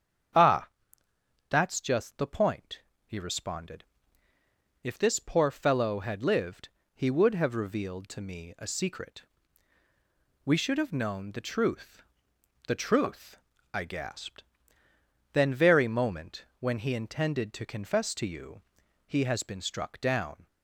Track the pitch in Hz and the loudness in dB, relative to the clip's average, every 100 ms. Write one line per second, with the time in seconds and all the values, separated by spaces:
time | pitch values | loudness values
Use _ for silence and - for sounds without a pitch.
0 | _ _ _ 165 165 90 - _ _ _ | _ _ _ 6 8 6 -2 _ _ _
1 | _ _ _ _ _ 143 180 - - 120 | _ _ _ _ _ 2 2 -2 -2 -2
2 | - - 143 - 202 98 _ - _ _ | -2 -6 -6 2 2 2 _ -20 _ _
3 | _ 107 87 - - 82 87 82 - _ | _ -8 -6 -6 -6 -8 -10 -18 -18 _
4 | _ _ _ _ _ _ _ _ 127 - | _ _ _ _ _ _ _ _ -10 0
5 | 214 - - 170 147 - 147 131 113 104 | 0 0 0 2 2 2 2 2 2 -2
6 | 101 101 135 196 90 101 - _ _ _ | -4 -2 0 0 0 -10 -20 _ _ _
7 | 131 139 220 202 151 117 101 104 95 92 | 0 4 4 4 0 0 -2 -4 -4 -8
8 | 98 - 98 87 82 - 110 - 185 - | -10 -12 -10 -10 -12 -12 -8 -4 -4 -4
9 | - - _ _ _ _ _ _ _ _ | -12 -14 _ _ _ _ _ _ _ _
10 | _ _ _ _ - 160 - 277 302 143 | _ _ _ _ 0 2 2 -2 -2 -2
11 | 107 98 101 98 - - 220 - - - | -2 -4 -8 -10 -6 0 0 -2 -14 -20
12 | _ _ _ _ _ _ - 120 - 247 | _ _ _ _ _ _ -6 -4 2 2
13 | - - - - _ _ _ - 87 87 | 2 -6 -20 -20 _ _ _ -8 -6 -6
14 | 71 - - - _ _ _ _ _ _ | -8 -10 -14 -16 _ _ _ _ _ _
15 | _ _ _ 143 139 127 170 160 120 117 | _ _ _ 2 2 6 6 8 4 2
16 | 123 82 80 - - _ 123 117 127 120 | 0 -2 -10 -18 -20 _ -4 -2 -2 -4
17 | 113 - 156 139 110 - 113 110 98 214 | -4 -2 -2 0 -4 -6 -8 -8 0 0
18 | 220 - 104 78 67 - _ _ _ _ | 0 -4 -4 -6 -12 -16 _ _ _ _
19 | _ 143 127 117 - 98 - - 78 - | _ -2 0 -2 -4 -8 -8 -6 -8 -4
20 | 127 127 80 - - _ | -2 0 -4 -12 -20 _